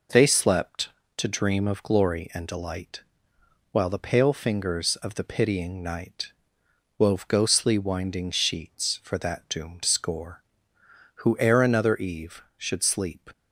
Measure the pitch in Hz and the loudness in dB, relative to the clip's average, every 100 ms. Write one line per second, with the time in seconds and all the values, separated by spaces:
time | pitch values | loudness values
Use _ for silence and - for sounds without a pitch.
0 | _ 120 143 - 110 90 - - - _ | _ 6 8 4 4 2 -2 -10 -10 _
1 | _ - 107 - 101 98 101 101 - 107 | _ -6 -6 -2 0 0 0 -4 0 2
2 | 95 82 80 85 85 90 85 82 - - | 4 0 -6 -10 -8 -8 -8 -10 -12 -20
3 | _ _ _ _ _ _ _ 110 90 98 | _ _ _ _ _ _ _ 0 0 -4
4 | - 120 139 139 120 104 92 85 82 - | 2 4 4 2 -2 -2 -2 -4 -4 -6
5 | 107 - 92 - 107 95 87 92 87 85 | -8 -8 -8 -2 0 -2 -4 -8 -8 -8
6 | 92 - - _ _ _ _ _ _ _ | -10 -14 -16 _ _ _ _ _ _ _
7 | 104 95 - 104 110 - 120 104 98 92 | 2 2 0 2 2 2 2 0 0 -4
8 | 95 92 90 - - 85 80 - - - | -4 -6 -6 -4 -4 -4 -12 -8 -6 -6
9 | - 92 90 85 _ 82 80 87 - - | -6 -6 -4 -8 _ -10 -10 -6 -2 -2
10 | - 80 85 - _ _ _ _ _ - | -2 -8 -10 -16 _ _ _ _ _ -20
11 | - - 117 113 113 120 127 113 110 107 | -20 0 0 4 4 6 6 4 2 0
12 | 92 82 80 - _ _ - 92 - - | -4 -8 -12 -16 _ _ -8 -4 -2 -2
13 | 92 - - - _ | -6 -8 -20 -20 _